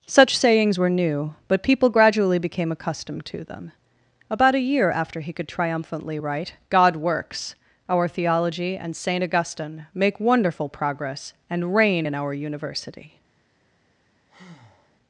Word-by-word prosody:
Such 270 -3 +7
sayings 220 -5 +4
were 180 0 +2
new, 155 -4 -1
but 190 0 +1
people 265 -1 +4
gradually 215 -5 +5
became 175 -1 -3
accustomed 160 -1 -7
to - - -10
them. 90 -3 -14 0.6
About 260 +5 +4
a - - +2
year 255 -8 +2
after 165 0 -4
he 165 +2 -9
could 170 0 -8
triumphantly 160 -2 -5
write 150 +3 -5 0.2
"God 180 -2 +6
works. 160 +1 -4 0.3
Our 175 -1 +2
theology 170 +1 -1
and 165 -1 -9
Saint 185 -1 -2
Augustine 160 -3 -4
make 195 +2 0
wonderful 210 - +1
progress, 145 0 -6 0.2
and 175 +3 -3
reign 190 -8 +4
in 145 - -3
our 145 0 -4
university. 145 +1 -9
175 Hz, 135 wpm, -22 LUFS, 155-190 Hz, 0.6 s, Such